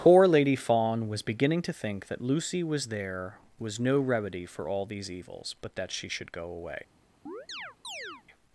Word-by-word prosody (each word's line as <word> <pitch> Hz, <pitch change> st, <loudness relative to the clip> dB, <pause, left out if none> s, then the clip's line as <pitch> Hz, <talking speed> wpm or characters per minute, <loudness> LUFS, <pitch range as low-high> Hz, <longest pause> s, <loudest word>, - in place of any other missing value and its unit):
Poor 185 Hz, +3 st, +12 dB
Lady 145 Hz, -5 st, +7 dB
Fawn 115 Hz, -2 st, +2 dB
was 105 Hz, 0 st, -3 dB
beginning 140 Hz, +9 st, +2 dB
to 175 Hz, -, -3 dB
think 105 Hz, -, -5 dB
that -, -, -7 dB
Lucy 155 Hz, +7 st, 0 dB
was 150 Hz, -6 st, -1 dB
there 95 Hz, -2 st, -6 dB, 0.2 s
was 110 Hz, -1 st, -6 dB
no 130 Hz, +3 st, +4 dB
remedy 105 Hz, -9 st, -1 dB
for 90 Hz, -, -9 dB
all 100 Hz, 0 st, -1 dB
these 100 Hz, -2 st, -8 dB
evils 90 Hz, -1 st, -10 dB
but -, -, -11 dB
that -, -, -6 dB
she -, -, -4 dB
should -, -, -6 dB
go 85 Hz, -, -9 dB
away. 85 Hz, 0 st, -9 dB
115 Hz, 170 wpm, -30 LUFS, 100-140 Hz, 0.2 s, Poor